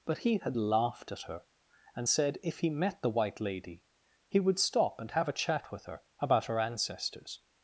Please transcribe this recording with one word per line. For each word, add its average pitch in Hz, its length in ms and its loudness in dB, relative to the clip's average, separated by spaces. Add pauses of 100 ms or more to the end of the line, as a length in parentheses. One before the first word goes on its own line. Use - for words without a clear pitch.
But - 140 0
he 226 200 4
had 131 180 -2
laughed 110 560 2
at - 120 -8
her, 85 180 -8 (540)
and 120 140 -2
said 143 360 2
if 165 160 -4
he 170 100 2
met 156 320 0
the 127 80 2
White 107 320 0
Lady 95 440 -4 (440)
he 202 100 2
would 185 200 2
stop - 400 2
and 113 120 -8
have 160 180 0
a 139 40 -4
chat - 380 -2
with - 140 -10
her 87 160 -10 (180)
about 127 280 4
her 113 120 0
ancestors. - 840 -6 (200)